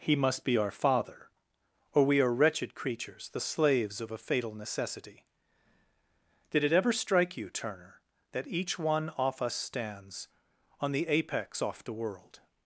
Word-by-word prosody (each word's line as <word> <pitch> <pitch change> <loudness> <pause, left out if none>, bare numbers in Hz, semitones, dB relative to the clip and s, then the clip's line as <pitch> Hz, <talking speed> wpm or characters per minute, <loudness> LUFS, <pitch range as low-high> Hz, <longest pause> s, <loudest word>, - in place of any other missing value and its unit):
He 150 - +4
must 130 -2 +1
be 125 -3 +3
our 105 -2 +1
Father, - - 0 0.6
or 145 - +7
we 140 +1 +5
are 125 -3 +4
wretched 155 +5 +3
creatures 125 -4 -6
the - - -6
slaves 125 -9 +2
of 115 - -6
a 110 - -6
fatal 115 -1 -2
necessity! 105 0 -6 1.2
Did 150 - +2
it 145 +2 +3
ever 190 +7 +6
strike 180 -6 +2
you, - - -7
Turner, - - -8 0.3
that - - -4
each 180 -6 -2
one 155 0 0
off 130 -3 -1
us 120 - -1
stands 100 -4 -6 0.5
on 145 0 -1
the 140 +4 0
apex 155 +1 0
off - - -3
the - - -7
world? 110 -5 -8
135 Hz, 160 wpm, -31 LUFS, 115-155 Hz, 1.2 s, or